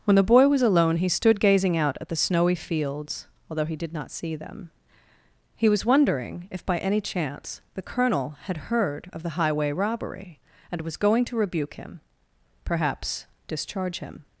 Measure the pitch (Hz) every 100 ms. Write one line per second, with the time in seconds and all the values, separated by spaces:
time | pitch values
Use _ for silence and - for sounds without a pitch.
0 | - 196 190 247 277 277 240 175 165 165
1 | 180 - 226 208 202 196 185 165 151 -
2 | 180 165 - 175 175 180 - 160 143 143
3 | 151 - - _ _ 156 151 156 165 165
4 | - - 165 156 - - 165 _ _ _
5 | _ _ _ _ _ _ 220 208 214 277
6 | 254 135 107 175 175 - - 175 190 208
7 | - 185 147 143 - - _ - - -
8 | 254 160 135 151 - 160 - 233 175 147
9 | - 170 165 151 156 151 147 151 208 226
10 | 92 58 180 160 _ _ - 170 156 -
11 | 208 233 240 233 202 170 143 - - 170
12 | _ _ _ _ _ _ - 165 151 -
13 | - - - _ - 151 - 196 185 170
14 | - - - _